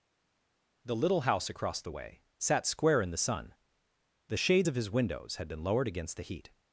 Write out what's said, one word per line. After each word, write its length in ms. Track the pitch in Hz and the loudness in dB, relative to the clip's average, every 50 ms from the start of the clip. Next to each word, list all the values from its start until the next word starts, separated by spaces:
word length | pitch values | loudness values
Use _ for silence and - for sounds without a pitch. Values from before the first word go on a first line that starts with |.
| _ _ _ _ _ _ _ _ _ _ _ _ _ _ _ _ | _ _ _ _ _ _ _ _ _ _ _ _ _ _ _ _
The 140 | _ 117 117 | _ -4 0
little 240 | 113 143 180 190 170 | 2 2 2 2 4
house 300 | 120 131 110 92 - - | 4 4 2 2 0 -6
across 320 | - - - 92 - - | -6 -4 -4 -4 -4 -6
the 80 | - 87 | -8 -8
way 340 | 78 71 60 53 - _ _ _ _ _ | -10 -10 -10 -12 -14 _ _ _ _ _
sat 260 | - - 151 131 - | 0 0 0 0 0
square 380 | - - - 151 160 156 123 | -2 -2 2 4 4 4 4
in 80 | 98 87 | 2 0
the 80 | 82 - | 0 -2
sun. 380 | - - 113 76 57 55 - _ _ _ _ _ _ _ _ _ _ _ _ _ _ - | 0 0 -2 -4 -6 -12 -18 _ _ _ _ _ _ _ _ _ _ _ _ _ _ -4
The 100 | 110 | -4
shades 320 | - - - 185 185 190 | 0 2 4 4 6 4
of 100 | 160 131 | 4 0
his 140 | 123 113 101 | 0 -2 0
windows 460 | 98 127 123 92 76 65 - - - | 2 2 2 2 -2 -6 -8 -10 -8
had 120 | - 87 | -8 -8
been 140 | 78 80 78 | -8 -6 -4
lowered 260 | 80 92 104 123 139 | 0 0 2 2 0
against 280 | 113 85 90 82 80 - | 0 -2 -4 -6 -6 -8
the 80 | - 82 | -10 -8
heat. 260 | - 95 78 - - _ _ _ _ | -8 -10 -10 -10 -18 _ _ _ _